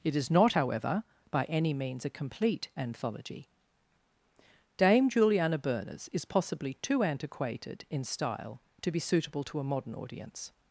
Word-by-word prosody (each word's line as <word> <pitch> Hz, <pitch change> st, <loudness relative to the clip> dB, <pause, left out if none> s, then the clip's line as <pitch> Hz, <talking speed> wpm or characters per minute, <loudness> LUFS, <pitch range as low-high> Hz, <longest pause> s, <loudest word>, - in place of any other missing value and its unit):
It 155 Hz, -2 st, 0 dB
is 145 Hz, -2 st, 0 dB
not, 210 Hz, +8 st, +8 dB
however, 155 Hz, -, 0 dB, 0.3 s
by 130 Hz, -3 st, +1 dB
any 160 Hz, 0 st, +1 dB
means 130 Hz, -1 st, -5 dB
a -, -, -1 dB
complete 215 Hz, -, -2 dB
anthology. 120 Hz, -4 st, -7 dB, 1.3 s
Dame 220 Hz, +8 st, +7 dB
Juliana 210 Hz, -9 st, +4 dB
Berners 135 Hz, -5 st, -5 dB
is 180 Hz, -, -2 dB
possibly 145 Hz, -7 st, -1 dB
too 275 Hz, -2 st, 0 dB
antiquated 140 Hz, -, -4 dB
in 145 Hz, -4 st, -3 dB
style 120 Hz, -, -5 dB, 0.2 s
to 180 Hz, -, -1 dB
be 170 Hz, -, -1 dB
suitable 155 Hz, -3 st, 0 dB
to 150 Hz, -, -5 dB
a -, -, -4 dB
modern 135 Hz, -5 st, -4 dB
audience. -, -, -11 dB
150 Hz, 145 wpm, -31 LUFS, 135-185 Hz, 1.3 s, not